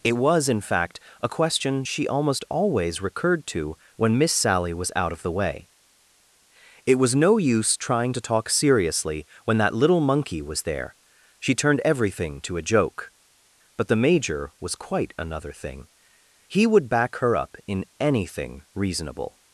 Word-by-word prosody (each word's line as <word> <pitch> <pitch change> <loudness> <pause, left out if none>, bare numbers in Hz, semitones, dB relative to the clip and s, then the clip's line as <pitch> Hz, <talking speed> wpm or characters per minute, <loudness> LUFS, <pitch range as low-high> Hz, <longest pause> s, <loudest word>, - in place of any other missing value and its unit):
It 115 +1 +2
was, 145 +3 +3
in 110 -5 +1
fact, 85 -3 -2 0.2
a - - -1
question 135 -5 0
she - - -2
almost 140 -2 0
always 85 - -1
recurred 170 - -1
to 75 0 -6 0.2
when 115 +1 +2
Miss 160 +3 +4
Sally 90 -2 +2
was 90 +2 -4
out 85 -3 0
of 80 -2 -11
the - - -4
way. - - -4 1.2
It 130 - +6
was 130 -1 +3
no 170 +10 +6
use 115 - +3
trying 125 0 -1
to 125 - -4
talk 115 +1 -1
seriously 120 - +2 0.2
when 115 -1 +2
that 105 -1 +2
little 155 +9 +4
monkey 135 - 0
was 75 0 -4
there. - - -6 0.4
She 135 - +1
turned 145 +1 +2
everything 95 - -1
to 90 - -6
a 85 - -4
joke. 80 - 0 0.6
But - - -3
the 120 - +3
Major 125 - +1
was - - -5
quite - - -5
another 80 -4 -8
thing. 65 -2 -13 0.6
He 205 +5 +4
would 205 - +4
back 120 0 +1
her 120 -2 +2
up - - -5
in 95 -1 -4 0.2
anything 110 - -2
reasonable. 90 -5 -5
115 Hz, 165 wpm, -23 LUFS, 90-140 Hz, 1.2 s, It